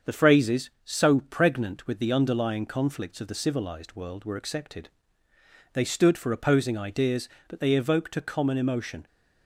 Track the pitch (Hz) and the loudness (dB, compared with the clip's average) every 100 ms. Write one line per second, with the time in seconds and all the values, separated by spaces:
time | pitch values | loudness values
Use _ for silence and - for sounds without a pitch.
0 | - - 156 147 110 127 - _ - - | -8 4 8 8 4 -2 -6 _ -10 2
1 | 156 139 135 - 170 127 107 92 - 104 | 4 4 0 2 2 2 -4 -6 -8 -4
2 | 113 131 127 120 113 107 107 135 139 - | 0 2 2 0 0 -2 -4 -2 -2 -4
3 | 92 - 104 104 156 143 92 82 82 - | -10 -10 -10 -4 -4 -2 -6 -10 -14 -12
4 | 90 95 107 101 - 151 143 85 80 _ | -10 -10 -8 -8 -6 -10 -10 -16 -16 _
5 | _ _ _ _ _ - _ 131 120 - | _ _ _ _ _ -20 _ -4 -4 4
6 | 175 170 127 113 - 139 123 110 101 101 | 4 4 -4 -2 2 2 2 -6 -6 -2
7 | 131 123 - - _ 175 139 135 127 160 | -2 -2 -6 -20 _ -4 0 2 2 -2
8 | 165 156 - - 139 131 127 123 - 82 | -2 -8 -6 -2 0 0 0 -2 -6 -14
9 | - _ _ _ | -16 _ _ _